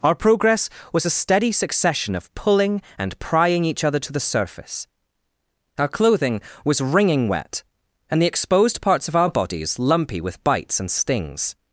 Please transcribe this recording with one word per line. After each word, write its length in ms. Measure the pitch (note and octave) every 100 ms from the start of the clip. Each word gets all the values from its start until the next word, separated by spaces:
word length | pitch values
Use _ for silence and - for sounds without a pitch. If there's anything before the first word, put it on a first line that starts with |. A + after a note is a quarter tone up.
Our 120 | -
progress 540 | D#3 A3 A3 A3 A3 - - -
was 140 | E3+
a 140 | E3 -
steady 320 | - F#3+ A#3
succession 640 | G#3 E3 - F3+ C#3+ -
of 180 | F#2 -
pulling 480 | - - G2+ G2+ G2+ - -
and 200 | F#2+ -
prying 460 | - D#3+ F3 F3
each 180 | E3 -
other 160 | D#3 C#3+
to 140 | -
the 60 | C#3+
surface. 680 | - A#2+ F#2 - - - - _ _ _ _ _ _ _ _ -
Our 120 | C#3+
clothing 520 | - A3+ G#3 C3 G#2+ - -
was 160 | C#3+ D3
wringing 480 | C3 E3+ G#3 C#3+ A2+
wet, 340 | E2+ - - _ _ _ _ _
and 140 | D#3
the 40 | E3+
exposed 540 | - - F#3 A#3 -
parts 280 | G3+ D#3+ -
of 60 |
our 140 | E3 F3
bodies 500 | B2 F#2 E2+ D#2 -
lumpy 420 | B2+ E3+ D#3 F#2
with 220 | F2 -
bites 360 | D3 A2+ - -
and 120 | F#2
stings. 640 | - - B2 D#2 C#2 - - _